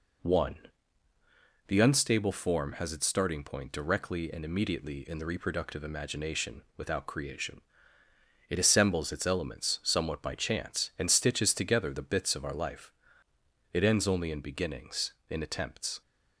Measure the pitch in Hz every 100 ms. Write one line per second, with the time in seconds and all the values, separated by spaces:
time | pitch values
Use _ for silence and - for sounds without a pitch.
0 | _ _ 87 87 69 - - _ _ _
1 | _ _ _ _ _ _ - 98 120 139
2 | - 113 101 - - 85 71 - 85 78
3 | - - 95 76 71 69 67 - 82 101
4 | - 87 82 82 78 90 107 85 76 69
5 | 65 80 80 85 95 87 82 - 76 76
6 | 71 73 80 76 - 76 _ - 73 76
7 | - 76 71 65 - - _ _ _ _
8 | _ _ _ _ _ 87 - 110 104 95
9 | 90 85 90 92 69 - - - - 85
10 | 80 73 69 - - 104 - - - -
11 | 92 - 123 - 107 - 92 117 76 69
12 | 69 98 - 73 69 71 82 71 - _
13 | _ _ _ _ _ _ _ 90 104 107
14 | 95 92 82 76 73 69 85 67 - -
15 | - _ _ 80 78 - 73 - - -
16 | _ _ _ _